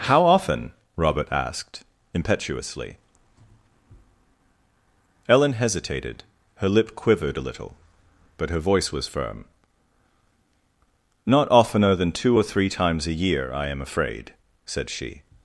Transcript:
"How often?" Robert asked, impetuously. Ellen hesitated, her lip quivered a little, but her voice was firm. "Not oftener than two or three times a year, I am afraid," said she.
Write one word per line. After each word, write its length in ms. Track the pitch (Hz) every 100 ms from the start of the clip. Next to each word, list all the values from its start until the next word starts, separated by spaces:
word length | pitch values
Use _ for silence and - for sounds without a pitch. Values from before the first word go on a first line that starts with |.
"How 180 | - 143
often?" 480 | 175 190 - 64 57 _ _ -
Robert 300 | 80 73 73
asked, 520 | 69 62 - - - _ _ _
impetuously. 840 | 87 80 95 - 65 - - 52 - _ _ _ _ _ _ _ _ _ - _ _ _ _ _ _ _ _ _ _ _ _ -
Ellen 260 | 127 143
hesitated, 680 | 117 120 92 - 67 60 57 _ _ _ _
her 100 | 98
lip 260 | 104 110
quivered 420 | - - 98 73 69
a 40 |
little, 360 | 64 - 50 - _ _ _ _ _ -
but 120 | 82
her 100 | 85
voice 320 | 82 98 -
was 160 | 69 -
firm. 380 | - 60 52 - _ _ _ _ _ _ _ _ _ _ _ _ _ _ _ _ _ -
"Not 240 | 139 143
oftener 460 | 120 113 107 101 90
than 160 | 87
two 260 | - 127 117
or 80 |
three 240 | 101 101 98
times 400 | - 90 82 78
a 60 |
year, 380 | 80 92 73 64
I 140 | 67 71
am 120 | 69
afraid," 540 | 69 - 67 55 58 _ _ _ -
said 240 | - 58
she. 340 | - 62 - _ -